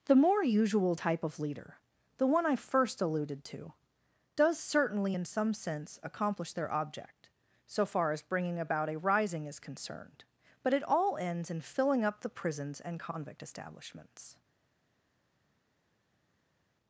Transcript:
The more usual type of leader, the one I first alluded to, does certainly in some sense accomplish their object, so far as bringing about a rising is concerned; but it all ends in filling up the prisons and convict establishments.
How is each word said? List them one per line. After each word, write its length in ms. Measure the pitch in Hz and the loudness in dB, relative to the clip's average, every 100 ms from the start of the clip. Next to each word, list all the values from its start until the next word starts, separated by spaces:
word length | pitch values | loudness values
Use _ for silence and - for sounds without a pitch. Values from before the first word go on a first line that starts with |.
The 100 | - | 8
more 280 | 269 320 415 | 8 8 6
usual 520 | 311 208 220 208 185 | 4 4 4 4 2
type 300 | 165 175 165 | 2 0 0
of 160 | 156 151 | -2 -4
leader, 360 | 151 135 - - _ _ _ - | -6 -6 -12 -20 _ _ _ -2
the 100 | 262 | 2
one 200 | 320 330 | 4 2
I 100 | 262 | 0
first 460 | - 262 247 - | 2 2 2 0
alluded 420 | 170 156 147 143 - | 0 0 -2 -8 -10
to, 280 | - 160 - _ _ _ _ _ | -12 -14 -18 _ _ _ _ _
does 240 | - 302 320 | 2 2 2
certainly 560 | - 294 277 202 196 | 0 2 2 0 -2
in 140 | 180 175 | -2 -2
some 300 | - 214 208 | -2 -2 -2
sense 440 | - 151 160 - | -4 -6 -8 -12
accomplish 500 | 151 - 208 196 170 | -14 -4 -2 -2 -6
their 180 | - 156 | -6 -4
object, 580 | 151 151 - - _ _ _ _ _ _ | -4 -4 -10 -14 _ _ _ _ _ _
so 180 | - | -2
far 280 | 202 190 160 | 0 2 0
as 100 | 151 | 0
bringing 380 | - 180 175 175 | -2 -2 0 -2
about 300 | 156 156 156 | -2 0 0
a 100 | 156 | 0
rising 480 | 185 202 208 165 151 | 2 4 2 -4 -6
is 100 | - | -10
concerned; 680 | - 131 - - - - - _ _ _ | -12 -12 -10 -12 -16 -20 -20 _ _ _
but 140 | 247 269 | 0 0
it 80 | |
all 340 | - 208 392 - | 2 2 2 0
ends 320 | 180 175 170 | -4 -4 -4
in 120 | 165 | -8
filling 440 | - - 269 269 214 | -6 0 2 4 0
up 160 | 208 | -2
the 80 | 233 | -10
prisons 500 | - - 147 143 143 | -4 -4 -4 -6 -8
and 200 | - 165 | -8 -8
convict 420 | - 165 139 - | -8 -10 -10 -14
establishments. 960 | 143 - 78 - - - - - - - _ _ _ _ _ _ _ _ _ _ _ _ _ _ _ _ _ _ _ _ _ _ _ _ | -14 -14 -14 -14 -16 -18 -20 -20 -20 -20 _ _ _ _ _ _ _ _ _ _ _ _ _ _ _ _ _ _ _ _ _ _ _ _